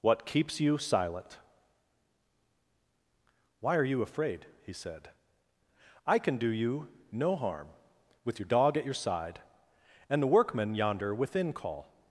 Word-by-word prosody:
"What 115 0 +4
keeps 155 +3 0
you 150 -1 +3
silent? 90 -12 -1 2.2
Why - - +1
are 155 - +4
you 130 -2 0
afraid?" 130 - -3 0.2
he - - -11
said. - - -12 1.0
"I - - +6
can 125 - -1
do 115 0 +1
you 115 +6 -2 0.2
no 155 - +1
harm, 75 - -5 0.6
with 115 -2 -4
your 100 - -8
dog 145 +8 +5
at 155 - -2
your 135 -1 -4
side, 85 -5 -4 0.7
and 145 +1 +2
the 130 - +2
workmen 110 - +4
yonder 105 -2 0
within 155 - -1
call. - - -9
120 Hz, 140 wpm, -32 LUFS, 105-150 Hz, 2.2 s, I